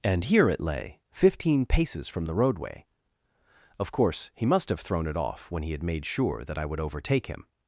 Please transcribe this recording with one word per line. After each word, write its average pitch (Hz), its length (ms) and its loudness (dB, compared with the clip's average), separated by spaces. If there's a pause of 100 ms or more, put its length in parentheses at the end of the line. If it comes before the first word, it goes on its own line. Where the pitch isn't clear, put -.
And 92 200 2
here 156 260 6
it 85 100 0
lay, 76 400 -4 (120)
fifteen 156 540 4
paces 156 420 2
from 85 180 -4
the 80 100 -4
roadway! 87 520 0 (920)
Of - 120 -2
course, - 420 0
he - 120 -4
must 180 240 2
have 85 100 -2
thrown 82 280 -2
it 78 100 -4
off 65 340 -6
when 82 120 -4
he 80 100 -4
had 76 100 -6
made 82 220 -2
sure 73 400 -2
that 78 120 -8
I 76 80 -4
would 76 140 -4
overtake 78 480 -4
him. - 200 -12 (200)